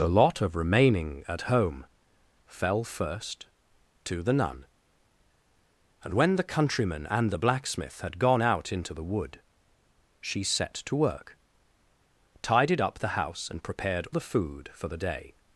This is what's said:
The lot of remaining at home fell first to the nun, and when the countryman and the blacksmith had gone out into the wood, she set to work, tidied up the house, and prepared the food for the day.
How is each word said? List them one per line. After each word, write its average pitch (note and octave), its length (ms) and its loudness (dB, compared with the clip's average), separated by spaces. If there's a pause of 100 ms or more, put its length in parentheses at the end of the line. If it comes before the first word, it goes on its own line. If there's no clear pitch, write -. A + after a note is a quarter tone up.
The E2 80 2
lot A#2 320 6
of F2 140 -2
remaining E2+ 720 4
at E2+ 140 -6
home F2+ 440 0 (640)
fell G2 360 -2
first - 640 -8 (600)
to F2 180 -6
the A#2 100 2
nun, C#2+ 320 -2 (1400)
and - 120 -4
when E3+ 220 6
the F3+ 120 -2
countryman G2 640 0
and A2+ 180 2
the F#2 80 -2
blacksmith B2 640 -2
had F2 160 -8
gone B2+ 240 4
out A2+ 300 2
into F2 240 -6
the D#2 80 -10
wood, F2+ 380 -6 (760)
she - 220 -6
set - 320 -2 (120)
to - 100 -2
work, C#3 420 -2 (1040)
tidied C#3 400 4
up F#2+ 160 -2
the - 160 -4
house, D2+ 380 -4
and E2+ 100 -8
prepared F2+ 480 -4
the E3 140 -4
food C#2+ 500 -4
for - 140 -10
the E2 160 -8
day. E2 300 -6 (220)